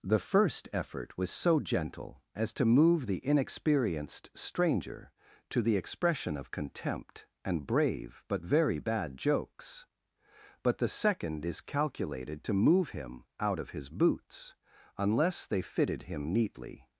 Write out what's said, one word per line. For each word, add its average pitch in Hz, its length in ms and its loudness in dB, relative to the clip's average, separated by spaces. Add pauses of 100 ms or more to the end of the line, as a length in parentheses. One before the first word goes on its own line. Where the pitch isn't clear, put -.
The 98 160 4
first - 520 2
effort 71 460 -4
was 90 120 0
so 165 300 2
gentle 76 640 -4 (120)
as 107 200 -2
to 131 100 0
move 143 420 6
the 95 180 -2
inexperienced 127 1080 0
stranger 73 800 -2 (380)
to 120 120 0
the 107 140 2
expression 98 640 -2
of 67 140 -10
contempt - 720 -6 (180)
and 82 220 -2
brave 101 600 -2
but 92 140 -2
very 110 360 2
bad 78 420 -2
jokes; - 680 -4 (760)
but 123 160 0
the 120 100 0
second 80 580 -2
is 85 160 -4
calculated 78 840 -4
to 110 100 0
move 151 360 4
him 64 340 -10 (160)
out 101 180 0
of 73 120 -6
his 71 180 -6
boots, - 680 -2 (440)
unless 117 480 0
they 95 160 -2
fitted 95 420 -2
him 76 280 -4
neatly. 64 580 -2 (100)